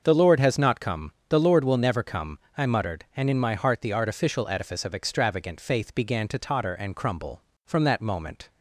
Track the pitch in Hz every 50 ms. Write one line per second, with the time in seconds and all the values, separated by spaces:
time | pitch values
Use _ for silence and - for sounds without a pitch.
0 | _ 160 156 151 180 180 170 131 135 135 - - 143 131 117 - - 110 90 78
1 | 78 76 _ _ _ _ 160 151 160 175 175 160 135 131 131 123 120 127 117 120
2 | 110 - - 90 78 76 76 - _ _ _ - 139 127 117 107 98 87 82 80
3 | - _ _ - 135 135 135 131 123 113 113 98 - 135 120 - - 113 101 110
4 | 113 107 - - - 147 - 139 110 98 95 90 - - 90 82 - 95 - 95
5 | - - - 143 123 110 95 95 - 95 80 - - - 135 117 104 - - -
6 | 117 104 123 113 107 104 - 131 - - 143 131 110 92 90 - 101 98 92 -
7 | - 120 90 80 73 71 - - _ _ _ _ _ _ - 160 151 147 123 -
8 | 113 110 98 87 80 76 69 _ - _ _ _